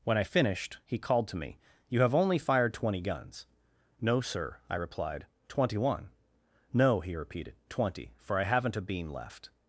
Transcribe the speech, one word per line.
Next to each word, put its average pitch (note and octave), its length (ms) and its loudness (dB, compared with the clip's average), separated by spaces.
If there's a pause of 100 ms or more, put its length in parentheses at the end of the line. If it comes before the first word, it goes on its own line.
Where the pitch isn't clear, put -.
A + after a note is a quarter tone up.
When A2+ 140 4
I G#2 60 4
finished, G#2+ 600 0
he A#2 120 -4
called A#2+ 320 2
to - 80 -6
me: C#2+ 220 -8 (280)
"You A#2+ 140 2
have B2 140 4
only F#3 220 4
fired B2 360 2
twenty G2+ 280 -2
guns." - 440 -6 (540)
"No, A#2 200 2
sir," F2 380 -6 (120)
I F2 60 -2
replied; D#2+ 520 -6 (220)
"twenty B2 280 0
one." G#2 340 -2 (600)
"No," B2 280 6
he F2 160 -6
repeated, D#2+ 400 -8 (120)
"twenty; F#2+ 480 -4
for - 220 -2
I G2 60 2
haven't A#2+ 320 0
a G#2 60 -4
bean F2+ 280 -4
left." B1+ 400 -12 (180)